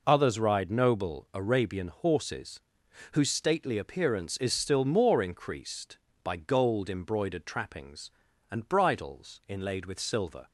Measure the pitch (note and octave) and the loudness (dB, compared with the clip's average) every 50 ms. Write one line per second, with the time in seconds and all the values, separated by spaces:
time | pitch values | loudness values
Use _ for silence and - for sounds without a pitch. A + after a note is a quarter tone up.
0 | _ C3 D3+ C#3+ C#3+ B2+ G2+ A2+ A2 G#2+ G#2 G2 F#2+ E2+ G#2+ A#2+ B2+ B2 A#2+ G2 | _ 6 6 6 6 4 4 4 2 4 4 2 2 0 2 4 4 4 4 2
1 | G2 F2 D2+ C#2 - _ - F#2+ G2 G#2 B2 C3 A#2+ F2+ G2 F#2+ F2+ F2 - - | -2 -4 -6 -10 -12 _ -8 -6 0 2 2 2 2 0 -2 -6 -6 -8 -8 -2
2 | - E3+ D#3 C3 - - - C2 C2+ - - - _ _ _ _ _ _ _ - | 0 2 2 2 0 -4 -8 -10 -10 -12 -18 -18 _ _ _ _ _ _ _ -20
3 | - - - D3+ C#3+ - - - - D#3 D#3+ D#3 - C3+ A2+ G#2 F#2+ - - F#3 | -20 -2 0 2 2 2 0 0 0 0 0 0 -2 -4 -2 -2 -4 -4 -4 -2
4 | F3 C#3 A2+ F#2+ E2+ D#2 - - C3 A#2+ - - - - D3 C3+ C3 C3+ D#3 G#3+ | 0 0 0 -2 -4 -6 -6 -2 -2 -2 0 -2 0 2 2 2 2 2 4 4
5 | B3 A#3+ F#3 B2+ G2 F2+ E2+ - - - E2 C#2 B1+ - - - - _ - _ | 4 6 4 4 2 -2 -6 -10 -10 -10 -10 -10 -10 -12 -12 -12 -14 _ -20 _
6 | _ _ _ _ _ E2 F2+ E2+ D#2 - C3+ C3 B2+ A#2+ A2+ G#2 F#2+ F#2+ F#2+ F#2 | _ _ _ _ _ -4 -4 -4 -2 0 2 4 4 4 2 0 -2 -4 -6 -6
7 | F2 - A2 G#2 G2+ F#2+ F2 F2 - - - B2 G#2 - - D#2+ C2+ C#2 C#2+ - | -4 -2 -2 -2 -2 -2 -4 -8 -10 -8 -8 -8 -8 -8 -12 -16 -16 -16 -18 -18
8 | - - _ _ _ _ _ _ _ _ - A2+ A2 _ F3 G3 F#3+ E3 B2+ - | -18 -20 _ _ _ _ _ _ _ _ -8 -8 -4 _ 2 4 4 4 2 0
9 | D#2+ C#2 C#2 - - - - - _ - G2+ F#2+ F#2+ G2 F#2+ F#2+ F2 F#2 F#2+ - | -4 -12 -12 -14 -18 -20 -20 -20 _ -10 -8 -6 -4 -4 -4 -4 -6 -8 -10 -8
10 | - - - A2+ F#2+ E2 - C2 B1+ _ | -6 -2 -2 -2 -2 -4 -8 -14 -16 _